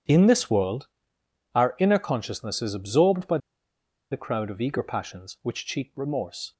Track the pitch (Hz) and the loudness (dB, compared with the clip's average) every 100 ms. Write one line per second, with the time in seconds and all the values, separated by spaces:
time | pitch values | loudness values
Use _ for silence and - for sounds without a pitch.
0 | - 156 202 240 - 104 92 117 - _ | 4 6 8 6 2 0 0 -4 -10 _
1 | _ _ _ _ _ 120 123 - 190 202 | _ _ _ _ _ 2 2 2 2 2
2 | - 127 107 101 110 - 113 101 98 120 | 0 -4 -4 -8 -8 -6 -6 -6 0 4
3 | 185 185 - 160 _ _ _ _ _ _ | 4 2 -2 -4 _ _ _ _ _ _
4 | _ - - 113 104 98 123 127 - 110 | _ -10 -4 -4 -4 -4 -4 -4 -6 -8
5 | - 92 92 - 120 - - 143 131 - | -8 -16 -18 -10 -8 -8 -8 -8 -8 -8
6 | 139 139 90 - - | -6 -4 -6 -12 -16